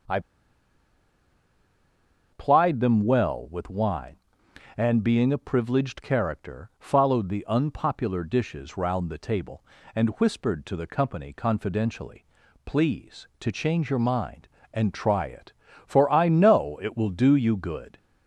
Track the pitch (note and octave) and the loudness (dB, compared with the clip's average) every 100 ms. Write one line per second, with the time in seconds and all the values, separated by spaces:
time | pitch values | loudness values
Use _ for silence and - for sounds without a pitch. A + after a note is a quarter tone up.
0 | - F#2+ - _ _ _ _ _ _ _ | -4 -6 -6 _ _ _ _ _ _ _
1 | _ _ _ _ _ _ _ _ _ _ | _ _ _ _ _ _ _ _ _ _
2 | _ _ _ - - D3 F3 C3 B2 A2 | _ _ _ -8 4 4 4 2 4 4
3 | G#2 B2+ F2+ B1 C2+ F2 - F#2+ G#2+ E2 | 4 2 2 -4 -8 -10 -8 -4 -2 -2
4 | C2 - _ _ _ - - - A#2+ A#2 | -8 -20 _ _ _ -20 -16 -2 0 2
5 | G#2 A#2 B2+ C#3+ - B2+ A#2 C3 C3+ - | 2 2 2 0 0 -2 2 0 -2 -8
6 | - C3 F2+ D2+ - C2 D#2+ _ - C#3 | -2 -2 -2 -6 -14 -16 -18 _ 0 2
7 | C#3 B2+ F#2+ G#2 - A#2 D3+ - D3+ - | 4 2 0 -6 -2 -2 -2 -2 -4 -2
8 | A#2 F#2 E2 B2 A2 C#2+ C#2+ - F2+ F#2 | -4 -4 0 -2 -2 -10 -12 -4 -2 -2
9 | F2 D#2+ - G#2 E2 - _ - - A2+ | -4 -8 -4 -4 -4 -16 _ -20 -8 0
10 | A2+ - A3+ - A#2+ E2 - F2+ E2 - | 0 2 0 0 -4 -4 -6 -8 -6 -4
11 | C#3 E2+ C#2+ - A#2 G#2+ G2+ G2 A2+ - | -4 -4 -12 -4 -2 -2 -2 -2 -2 -4
12 | - - _ _ _ _ - C#3 D#3+ G#2 | -14 -16 _ _ _ _ -4 0 0 -2
13 | - - - _ A#2+ - D#3 E3+ C#3+ C3 | -10 -20 -20 _ -6 -4 -2 -2 0 0
14 | A#2 B2+ D2 - - _ _ A2 G#2+ - | 0 -2 -6 -12 -20 _ _ -2 -2 0
15 | A2 G2+ C#2+ A#1+ - _ _ - _ C3+ | 0 0 -2 -10 -20 _ _ -20 _ 4
16 | C#3 D3 E3+ D#3+ G3+ D#3+ D2 D2+ G#2 - | 4 4 4 6 6 6 2 -6 -6 -2
17 | G#2+ F2 C3 C#3+ A2+ G#2 F2+ D2+ - - | -2 2 4 4 2 0 -4 -8 -12 -20
18 | _ _ | _ _